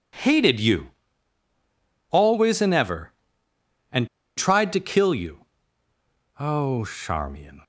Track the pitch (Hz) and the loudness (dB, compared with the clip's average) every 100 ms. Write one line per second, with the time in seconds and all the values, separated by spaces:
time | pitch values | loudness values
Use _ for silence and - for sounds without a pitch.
0 | _ - 254 311 214 113 110 87 - _ | _ -2 2 4 2 2 2 0 -4 _
1 | _ _ _ _ _ _ _ _ _ _ | _ _ _ _ _ _ _ _ _ _
2 | _ 170 214 226 220 220 202 170 104 82 | _ 2 2 4 2 2 2 2 0 -4
3 | 82 _ _ _ _ _ _ _ _ 131 | -10 _ _ _ _ _ _ _ _ -4
4 | 117 _ _ - - 202 214 196 - 196 | -4 _ _ -6 0 2 0 -4 0 2
5 | 196 131 87 73 _ _ _ _ _ _ | 2 0 -6 -14 _ _ _ _ _ _
6 | _ _ _ - 147 151 139 127 104 - | _ _ _ -10 -4 -2 -2 -2 -4 -10
7 | - 80 71 69 - - | -6 -4 -4 -10 -18 -20